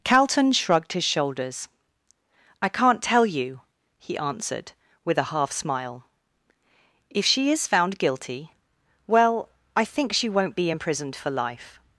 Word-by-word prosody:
Calton 270 +2 +5
shrugged 170 -10 +2
his 180 -2 -1
shoulders. 135 -4 -2 0.9
'I 195 - +1
can't 245 +2 +3
tell 235 0 +5
you,' 130 - -4 0.4
he - - -8
answered, - - -5 0.3
with 165 -2 0
a 140 - +2
half 140 -3 -2
smile; 130 -4 -5 1.0
'if 200 -1 -2
she 270 +2 +4
is 315 +1 +1
found 180 +3 +2
guilty 130 +3 -4 0.5
well 230 +1 +4 0.3
I 225 - +3
think 270 -1 -3
she 230 +2 +2
won't 195 -2 0
be 175 -2 0
imprisoned 150 -4 -4
for 145 - -5
life. 120 -2 -6
170 Hz, 140 wpm, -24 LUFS, 135-230 Hz, 1.0 s, Calton